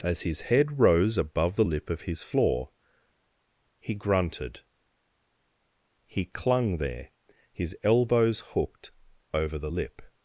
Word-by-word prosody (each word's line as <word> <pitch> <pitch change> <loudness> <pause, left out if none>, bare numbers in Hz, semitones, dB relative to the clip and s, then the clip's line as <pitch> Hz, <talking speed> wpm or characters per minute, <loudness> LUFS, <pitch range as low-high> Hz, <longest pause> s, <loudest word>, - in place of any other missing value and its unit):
As 90 0 0
his 80 -4 -2
head 145 +3 +2
rose 105 0 +5
above 80 +4 0
the 110 - +5
lip 80 -8 -1
of - - -3
his - - -4
floor, 65 +1 0 1.1
he 110 - -5
grunted. 95 -4 -1 1.5
He 95 - -3
clung 120 -1 0
there, 65 -5 -6 0.4
his 90 +3 -4
elbows 115 0 +4
hooked - - -4 0.4
over 80 0 -1
the 75 +1 -6
lip. 90 +2 -5
90 Hz, 125 wpm, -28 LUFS, 80-115 Hz, 1.5 s, rose